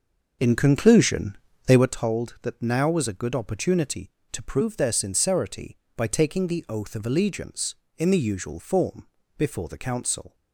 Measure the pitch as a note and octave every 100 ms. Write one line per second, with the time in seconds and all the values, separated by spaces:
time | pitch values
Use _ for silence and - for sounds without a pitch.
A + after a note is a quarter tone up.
0 | _ _ _ _ A#2+ A#2 C#3 C#3+ A3 A#3
1 | - - G2+ - _ _ - B2+ B2+ -
2 | A#2 A2+ A#2 - B2 - A#2 B2 D3 E3+
3 | A#2 - B2 C3 G#2+ G#2+ - F3+ D3 -
4 | E2+ _ _ - - - A3 - C3+ -
5 | G2+ F#2+ - F3+ G#2 - - - _ -
6 | A2+ - D3+ F#3+ F3+ E3+ - A2 G2+ A2+
7 | A2+ C#3+ G3+ - C2+ - - - _ _
8 | E3+ F#3+ A2 F#2+ - D#2+ - F#3 A#2 A#2
9 | - _ _ - D3+ - E2 D#2 C3 B2
10 | - - - _ _